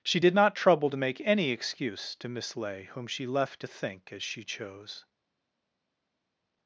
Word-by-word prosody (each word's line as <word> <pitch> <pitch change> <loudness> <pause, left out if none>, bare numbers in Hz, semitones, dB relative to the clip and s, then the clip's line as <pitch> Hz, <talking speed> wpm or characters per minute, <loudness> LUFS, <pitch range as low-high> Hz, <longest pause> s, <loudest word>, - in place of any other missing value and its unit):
She 180 - +3
did 180 +1 +7
not 205 +1 +6
trouble 155 -6 +5
to 140 - -5
make 130 -1 -2
any 205 -9 +4
excuse 120 - -4
to 120 - -10
Miss 120 -2 -7
Ley, 95 -4 -8
whom 125 -3 -10
she 130 +3 -5
left 135 +1 -1
to 130 - -8
think 95 -6 -9
as 100 - -9
she - - -6
chose. 100 +2 -10
130 Hz, 170 wpm, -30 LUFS, 105-165 Hz, -, did